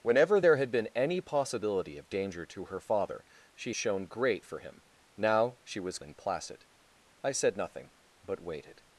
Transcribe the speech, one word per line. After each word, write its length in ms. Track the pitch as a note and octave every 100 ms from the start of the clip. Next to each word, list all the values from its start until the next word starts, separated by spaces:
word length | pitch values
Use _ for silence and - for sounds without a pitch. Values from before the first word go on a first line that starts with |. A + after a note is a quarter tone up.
Whenever 380 | A#2 B2 E3 G3+
there 160 | F3
had 160 | C#3+ C3+
been 160 | A#2 G#2+
any 240 | A#2+ C#3+ F3+
possibility 760 | - D3 C3+ A#2 G#2 F#2+ D#2 D2
of 120 | C#2+
danger 360 | G2 G2 E2+
to 200 | D#2+ -
her 140 | F2+ F#2+
father, 460 | - G#2+ F#2 A1 _ - _
she 200 | - B2
shown 320 | A2 A#2 G2 F#2
great 380 | A2 B2+ F#2
for 180 | - D2+
him; 240 | C#2 - _ _ _ -
now 420 | G#2+ A2 A#2+ C3
she 160 | - G#2
was 180 | F2+ -
and 120 | D2
placid. 520 | - G2 E2+ - - _ _ _ _ _ _
I 80 | C3+
said 260 | C3+ C3 G2+
nothing, 360 | F2 - B1+ _ _ _
but 160 | - F#2+
waited. 440 | E2+ D2+ - - _